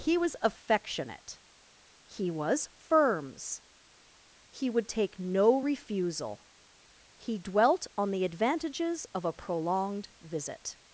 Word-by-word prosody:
He 325 +2 +4
was 345 -2 +1
affectionate; 220 -1 -1 0.7
he 185 -4 -3
was 165 - 0
firms; 240 - +2 0.9
he 265 - -3
would 235 -3 +1
take 205 -4 -1
no 195 +8 +5
refusal. 185 - -3 0.7
He 225 -2 -4
dwelt 215 - +4
on 200 -1 +1
the 190 -1 0
advantages 310 - 0
of 185 -2 -4
a 165 - 0
prolonged 190 +4 -2
visit. 160 -3 -7
205 Hz, 110 wpm, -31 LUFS, 180-265 Hz, 0.9 s, no